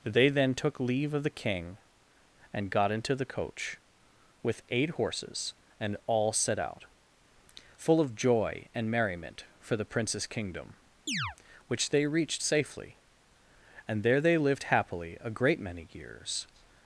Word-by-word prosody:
They 120 +4 +7
then 135 -2 +3
took 150 +1 -1
leave 130 +4 0
of 145 -1 0
the 150 - +1
king, 95 - -4 0.8
and 100 -2 -4
got 100 -1 +4
into 110 +6 0
the 135 0 -3
coach - - -6 0.7
with - - -2
eight 135 +7 +2
horses, 160 - -3 0.3
and 105 -1 -3
all 110 -1 +3
set - - +4
out, - - -5 0.9
full 160 0 +5
of 140 -8 +1
joy 115 -1 +2
and 115 -2 -2
merriment, 105 -8 -1 0.2
for - - -2
the - - -3
prince's - - -1
kingdom, 95 -7 -8 0.9
which - - +1
they 145 0 +4
reached 155 -1 +1
safely; 150 -3 0 0.9
and 105 -2 -2
there 125 +5 +6
they 170 0 +6
lived 140 -3 +2
happily 85 -2 0
a 120 - -7
great 130 +9 +3
many 85 -5 -10
years. - - -6
120 Hz, 145 wpm, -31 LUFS, 105-145 Hz, 0.9 s, They